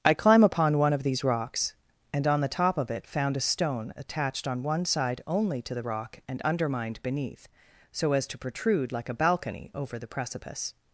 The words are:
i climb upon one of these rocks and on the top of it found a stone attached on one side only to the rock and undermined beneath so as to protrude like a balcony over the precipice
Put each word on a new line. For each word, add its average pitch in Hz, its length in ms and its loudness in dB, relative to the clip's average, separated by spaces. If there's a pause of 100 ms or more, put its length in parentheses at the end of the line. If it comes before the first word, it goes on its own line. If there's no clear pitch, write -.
i 160 120 8
climb 220 280 8
upon 156 360 4
one 147 140 4
of 139 100 -2
these 131 200 0
rocks 120 500 0 (400)
and 143 140 0
on 147 140 4
the 139 60 0
top 180 300 0
of 131 120 -2
it 113 180 -6
found 139 300 -2
a 131 40 -2
stone 131 540 -2
attached 135 520 -6
on 127 160 -4
one 156 200 -2
side 127 440 -2
only 170 340 0
to - 140 -6
the 120 80 -4
rock 110 460 -6
and 131 140 -6
undermined 139 600 -2
beneath 131 460 -4 (440)
so 147 220 0
as 135 140 2
to 131 100 -10
protrude 139 540 0
like 120 180 -4
a 120 40 -4
balcony 127 600 0
over 131 240 -6
the 113 100 -10
precipice - 680 -8 (200)